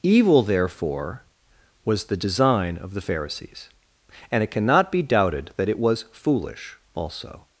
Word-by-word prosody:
Evil 190 Hz, -, +7 dB
therefore 95 Hz, -5 st, -3 dB, 0.6 s
was 110 Hz, -2 st, 0 dB
the 100 Hz, -, -3 dB
design 100 Hz, -2 st, +2 dB
of 95 Hz, +2 st, -13 dB
the 100 Hz, -, -6 dB
Pharisees, 75 Hz, -4 st, -7 dB, 0.6 s
and 115 Hz, -2 st, +2 dB
it 110 Hz, -, -5 dB
cannot 160 Hz, -, +4 dB
be 180 Hz, -, +1 dB
doubted 100 Hz, -, +1 dB
that 95 Hz, -, -1 dB
it 110 Hz, -, -1 dB
was 115 Hz, -1 st, +1 dB
foolish 135 Hz, 0 st, -4 dB, 0.2 s
also. -, -, -9 dB
110 Hz, 140 wpm, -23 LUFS, 95-130 Hz, 0.6 s, Evil